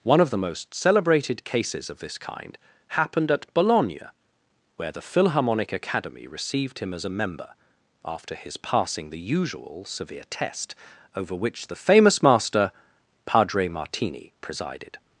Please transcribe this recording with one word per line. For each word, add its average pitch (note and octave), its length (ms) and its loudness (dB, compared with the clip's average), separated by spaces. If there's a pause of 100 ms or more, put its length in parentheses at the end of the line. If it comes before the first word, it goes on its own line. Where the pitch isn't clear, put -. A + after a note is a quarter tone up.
One C#3 160 6
of E3 120 4
the A2 60 -2
most F2+ 360 -6
celebrated E3 680 2
cases - 440 -4
of - 120 -14
this - 180 -12
kind - 400 -12 (320)
happened D#3 400 0
at - 240 -2
Bologna, E3+ 460 2 (760)
where E2 160 -6
the E2 100 -10
Philharmonic C#3 720 2
Academy D2 540 -6
received B2+ 540 -6
him G2 120 -6
as F2 140 -8
a G2 40 -4
member, F#2 400 -6 (540)
after D#2+ 300 -10
his - 240 -14
passing F2 540 -2
the D#2+ 80 -10
usual G2 680 -6
severe - 440 -10
test, - 420 -8 (420)
over F#2 200 -6
which G2+ 320 -6
the E2+ 80 -10
famous G#3 480 6
master, G#2+ 480 6 (560)
Padre G2 400 4
Martini, D#2+ 640 -6 (100)
presided. - 560 -12 (220)